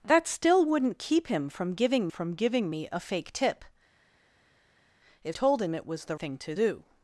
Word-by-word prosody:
"That 330 Hz, +2 st, +5 dB
still 345 Hz, +3 st, +5 dB
wouldn't 270 Hz, -, +1 dB
keep 325 Hz, +3 st, +1 dB
him 155 Hz, -, -1 dB
from 180 Hz, +5 st, -5 dB
giving 250 Hz, -2 st, +2 dB
from 170 Hz, +1 st, -6 dB
giving 240 Hz, -4 st, +1 dB
me 155 Hz, 0 st, -6 dB
a 175 Hz, -, -3 dB
fake 180 Hz, -4 st, -6 dB
tip, -, -, -1 dB, 1.6 s
if 160 Hz, +1 st, -6 dB
told 270 Hz, +10 st, +2 dB
him 175 Hz, -5 st, -2 dB
it 160 Hz, -, -7 dB
was 160 Hz, -1 st, -8 dB
the 160 Hz, -, -5 dB
thing 145 Hz, -3 st, -8 dB
to 155 Hz, +3 st, -8 dB
do." 220 Hz, +7 st, 0 dB
190 Hz, 190 wpm, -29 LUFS, 160-270 Hz, 1.6 s, That